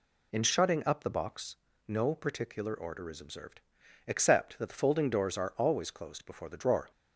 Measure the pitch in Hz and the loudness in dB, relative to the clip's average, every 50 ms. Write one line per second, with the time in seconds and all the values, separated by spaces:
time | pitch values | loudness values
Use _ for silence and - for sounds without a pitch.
0 | _ _ _ _ _ _ - 110 110 - - - 185 185 170 151 - 147 147 - | _ _ _ _ _ _ -2 0 0 2 4 4 4 4 4 2 2 0 0 0
1 | - - 120 - 80 - - - - - - _ _ _ _ _ _ - 107 110 | -2 -2 -2 0 -2 -2 -6 -12 -14 -14 -14 _ _ _ _ _ _ -4 -2 0
2 | 117 139 160 160 - 147 - - 120 - - 107 104 107 107 - 85 85 80 - | 0 0 -2 -2 -4 -6 -4 -4 -8 -6 -6 -6 -4 -4 -6 -6 -6 -10 -8 -8
3 | 90 82 78 73 76 73 - 80 76 76 - - _ _ _ _ - - - - | -10 -10 -10 -12 -14 -14 -14 -14 -14 -16 -18 -20 _ _ _ _ -20 -20 -20 -18
4 | _ - 107 - - - 139 - - - - - 120 - - - - 139 151 160 | _ -6 -2 2 6 6 6 6 4 -4 -8 -8 -8 -6 -2 2 2 4 4 4
5 | 151 131 110 104 95 95 87 98 92 95 - - 117 151 156 107 80 - - - | 2 2 2 2 2 0 0 -2 -4 -4 -2 0 2 2 2 0 -2 -8 -10 -12
6 | 85 76 76 - - - - - 87 78 82 85 - 123 117 80 69 - _ _ | -14 -12 -12 -14 -14 -14 -14 -12 -12 -12 -12 -2 2 2 2 2 0 -6 _ _
7 | _ _ _ | _ _ _